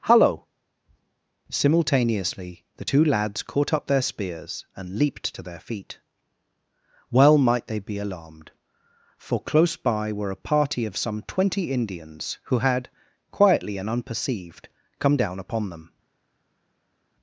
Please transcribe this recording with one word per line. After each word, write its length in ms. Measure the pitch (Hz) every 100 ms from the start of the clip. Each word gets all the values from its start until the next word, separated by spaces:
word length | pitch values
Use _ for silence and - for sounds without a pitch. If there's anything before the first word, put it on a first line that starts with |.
"Hallo!" 400 | - 233 131 82 _ _ _ _ _ _ _ _ _ _ _
Simultaneously, 1160 | - 143 165 160 135 117 107 92 - 90 90 _ _
the 80 |
two 200 | 123 139
lads 400 | 160 110 107 104
caught 300 | - 143 147
up 140 | 151 -
their 140 | 139
spears 640 | - - 95 82 82 - -
and 240 | - 90 98
leaped 380 | 147 - -
to 80 | -
their 180 | 90 85
feet. 380 | - 107 - - _ _ _ _ _ _ _ _ _ _ _
Well 260 | 120 143 151
might 300 | 127 120 -
they 140 | 110
be 180 | 98 101
alarmed, 540 | 104 90 82 78 78 _ _ _ _ _ _ _
for 240 | - 113
close 340 | - 156 170 -
by 360 | 123 107 107
were 180 | 104 101
a 60 | 95
party 500 | - 151 143 - 110
of 100 | 98
some 280 | 117 107
twenty 480 | - - 190 202 151
Indians 680 | 131 107 87 78 78 - -
who 160 | - 123
had, 300 | 131 127 123 _ _ _ _
quietly 440 | - 202 147 92 98
and 140 | 101
unperceived, 760 | 120 - 117 - 110 87 - - _ _ _
come 180 | 143 143
down 220 | 98 95
upon 320 | - 113 101
them. 220 | 82 80 _ _ _ _ _ _ _ _ _ _ _ _ _